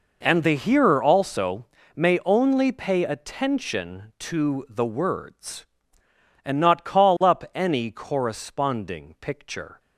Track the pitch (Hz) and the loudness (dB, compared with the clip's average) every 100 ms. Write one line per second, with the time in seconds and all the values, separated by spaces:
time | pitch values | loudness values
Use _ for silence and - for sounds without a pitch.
0 | _ _ 135 170 160 143 190 285 240 139 | _ _ 2 2 2 0 2 4 4 4
1 | 127 185 190 - 92 98 - _ _ - | 4 2 2 -4 -4 -6 -12 _ _ -2
2 | 170 175 - 214 269 262 262 - - 185 | 0 0 2 2 2 2 0 -2 -2 -2
3 | 175 143 - - 269 277 - 104 87 92 | -2 -6 -10 -6 -4 -2 -4 -6 -6 -14
4 | 107 _ - 165 147 139 - 107 120 110 | -16 _ -8 -2 -2 -4 -8 -4 -4 -2
5 | 180 92 73 _ - - _ _ _ _ | -4 -4 -10 _ -16 -16 _ _ _ _
6 | _ _ _ _ - 139 170 170 - 190 | _ _ _ _ -6 2 2 2 2 4
7 | 196 175 185 165 - - 185 135 117 - | 4 6 4 2 -4 -4 -2 -2 -4 -10
8 | - 143 123 107 - - 139 120 90 82 | -6 -4 -4 -6 -12 -4 -2 -2 -6 -10
9 | 73 - - 139 - 95 78 - _ | -12 -14 -10 -10 -10 -12 -12 -18 _